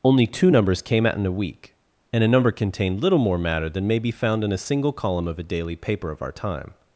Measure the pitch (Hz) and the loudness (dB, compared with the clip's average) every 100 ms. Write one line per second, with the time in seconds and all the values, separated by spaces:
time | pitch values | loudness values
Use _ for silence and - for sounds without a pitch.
0 | 131 135 113 - 185 139 95 90 - 113 | 6 4 4 4 4 6 4 0 0 0
1 | 113 - 95 92 92 - - _ _ _ | 2 0 -2 -2 -6 -8 -20 _ _ _
2 | _ 117 110 127 120 - 101 - 95 95 | _ 0 4 4 2 0 -4 0 -2 0
3 | 170 175 110 90 85 80 80 87 101 113 | 2 2 2 0 0 -2 -2 -4 -2 0
4 | 113 - 113 110 107 95 - 143 143 143 | -2 -2 -2 0 -2 -4 -2 -2 -2 -2
5 | 101 87 85 80 82 87 85 82 - 104 | -2 -2 -2 -6 -6 -6 -4 -6 -6 -6
6 | 85 76 65 - 104 78 - - _ | -6 -8 -10 -8 -8 -8 -10 -20 _